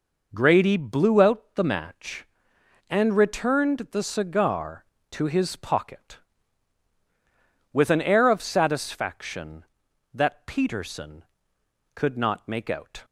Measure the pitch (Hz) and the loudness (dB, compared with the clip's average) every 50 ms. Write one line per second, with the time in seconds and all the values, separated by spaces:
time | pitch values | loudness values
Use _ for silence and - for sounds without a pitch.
0 | _ _ _ _ _ _ 101 101 123 147 170 185 185 196 202 190 147 107 98 139 | _ _ _ _ _ _ -4 2 4 6 6 6 6 4 0 0 -2 -4 0 2
1 | 170 220 220 208 190 208 240 - _ _ _ - 185 151 104 85 78 85 - _ | 2 4 6 6 6 6 4 0 _ _ _ -2 -2 0 -2 -4 -6 -10 -18 _
2 | - - - - - _ _ _ _ _ _ _ _ _ _ _ _ _ 165 196 | -16 -16 -16 -16 -18 _ _ _ _ _ _ _ _ _ _ _ _ _ -2 0
3 | 214 226 202 208 208 202 208 - - 240 262 277 285 285 285 247 214 _ - 208 | 0 2 4 4 2 2 0 -6 -2 0 0 0 0 0 -2 -4 -6 _ -6 -6
4 | 202 - - 220 202 175 160 208 202 143 101 82 78 78 80 - _ _ _ _ | -6 -4 -4 -6 -6 -2 0 0 0 2 0 -2 -6 -8 -12 -16 _ _ _ _
5 | _ _ - - 151 151 147 185 185 175 - - - - 160 - - - - _ | _ _ -6 -4 -4 -2 0 -2 -2 -2 -6 -14 -4 -2 -2 -2 -2 -6 -20 _
6 | _ _ - _ _ _ _ _ _ _ _ _ _ _ _ _ _ _ _ _ | _ _ -20 _ _ _ _ _ _ _ _ _ _ _ _ _ _ _ _ _
7 | _ _ _ _ _ _ _ _ _ _ _ _ _ _ - 131 147 139 165 160 | _ _ _ _ _ _ _ _ _ _ _ _ _ _ 2 2 4 4 4 2
8 | 151 170 196 220 247 254 220 180 - - - 190 160 151 151 139 - - - - | 2 2 4 4 4 4 2 0 -2 -2 0 2 2 2 0 -4 -6 -12 -6 -6
9 | 110 92 - _ - - - 92 80 78 78 82 - _ _ _ _ _ _ _ | -6 -6 -6 _ -14 -12 -10 -10 -10 -12 -14 -18 -20 _ _ _ _ _ _ _
10 | _ _ - 113 143 147 - _ _ - - 269 269 - 120 101 85 - - - | _ _ -2 -2 -2 -2 -2 _ _ -8 -4 -4 -4 -2 -4 -8 -8 -8 -12 -14
11 | 78 76 76 76 _ _ _ _ _ _ _ _ _ _ _ _ _ _ _ - | -14 -14 -16 -20 _ _ _ _ _ _ _ _ _ _ _ _ _ _ _ -4
12 | - 143 127 120 120 110 104 - _ - 110 113 - - 82 - - _ - - | -4 -4 -2 -2 -2 -2 -2 -4 _ -8 -8 -8 -4 -6 -6 -6 -8 _ -20 -20
13 | - _ | -20 _